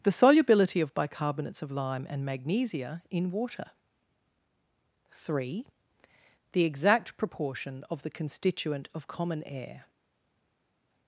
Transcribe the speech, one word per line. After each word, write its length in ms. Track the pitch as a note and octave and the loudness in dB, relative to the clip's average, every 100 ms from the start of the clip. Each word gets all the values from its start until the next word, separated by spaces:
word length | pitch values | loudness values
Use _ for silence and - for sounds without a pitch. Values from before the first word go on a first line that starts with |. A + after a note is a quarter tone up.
The 80 | G3+ | 2
solubility 680 | - B3+ D4+ C4 G#3 F#3+ F3+ | 6 8 8 8 6 6 2
of 140 | D3+ | 0
bicarbonates 680 | - D3 - D3 C#3+ C#3+ - | 0 -2 -2 -2 -2 -6 -8
of 100 | C#3+ | -6
lime 360 | C#3 C3+ C3 C3+ | -4 -2 -4 -6
and 160 | C#3+ | -6
magnesia 760 | C#3 C3+ C3 G#3+ B3 D3 B2 E3 _ | -4 -4 -2 -2 -2 -4 -8 -10 _
in 180 | F3+ F3+ | -2 -2
water. 420 | F#3+ A#3+ - - _ _ _ _ _ _ _ _ _ _ _ _ _ _ | -2 -4 -8 -14 _ _ _ _ _ _ _ _ _ _ _ _ _ _
Three. 560 | - - D3 B2+ F#3 C#4+ _ _ _ _ _ _ _ _ | -14 -4 -4 -2 -8 -10 _ _ _ _ _ _ _ _
The 100 | F3+ | 2
exact 540 | E3 C#3 F3+ A3+ - - | 2 2 4 4 0 -6
proportion 680 | G#3+ - C#3+ B2+ C#3 C3 - | -6 -4 -6 -4 -10 -10 -8
of 120 | D#3 | -8
the 80 | D#3 | -8
constituent 760 | - D3+ - F#3 - D#3 C#3+ C#3 | -6 -6 0 -2 0 -4 -6 -6
of 140 | D#3 - | -12 -10
common 360 | - F3 D#3 | -6 -4 -4
air. 400 | - C#3 B2 C3 - _ _ _ _ _ _ _ _ _ _ _ | -6 -10 -12 -14 -20 _ _ _ _ _ _ _ _ _ _ _